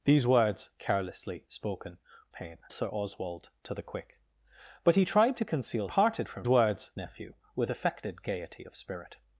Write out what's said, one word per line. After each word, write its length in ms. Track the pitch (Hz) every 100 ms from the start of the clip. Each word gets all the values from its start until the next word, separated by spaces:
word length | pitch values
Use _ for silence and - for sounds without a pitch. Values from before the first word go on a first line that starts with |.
These 220 | - 147
words, 460 | 120 127 107 95 - _
carelessly 640 | - 101 92 - - 87 _
spoken, 500 | - 107 95 90 85 _ - _
pain 300 | - 85 82 -
Sir 160 | - 113
Oswald 640 | 107 101 - 92 85 - _
to 120 | -
the 80 | -
quick; 380 | - 95 - _ _ _ _ - - -
but 140 | - 170
he 80 |
tried 320 | 180 208 233 262
to 80 |
conceal 440 | - 151 - 113 101
parted 420 | 196 220 - 113
from 160 | - 110
words 460 | 127 110 101 - -
nephew 380 | 87 - - - _ -
with 140 | 117
affected 520 | 131 175 - 107 92
gaiety 420 | - 92 85 -
of 120 | 90 -
spirit. 400 | - 92 - - _